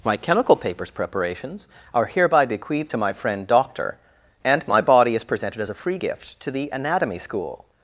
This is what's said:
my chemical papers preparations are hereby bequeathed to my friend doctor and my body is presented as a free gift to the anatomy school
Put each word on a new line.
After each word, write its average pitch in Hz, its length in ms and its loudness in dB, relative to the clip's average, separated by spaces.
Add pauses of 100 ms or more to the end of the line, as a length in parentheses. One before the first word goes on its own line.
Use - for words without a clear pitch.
my 107 140 0
chemical 185 380 2
papers 90 340 -6
preparations 95 760 -6 (260)
are 113 120 2
hereby 160 400 4
bequeathed 147 460 -4
to - 60 -4
my 101 160 -2
friend 98 340 -4
doctor - 500 2 (480)
and 143 220 2
my 107 140 4
body 120 340 6
is 110 100 -2
presented 107 360 -4
as 104 100 -4
a 101 60 -8
free 180 220 -4
gift - 460 -8
to 143 100 -6
the 139 220 -4
anatomy 135 460 -2
school 87 460 -8 (180)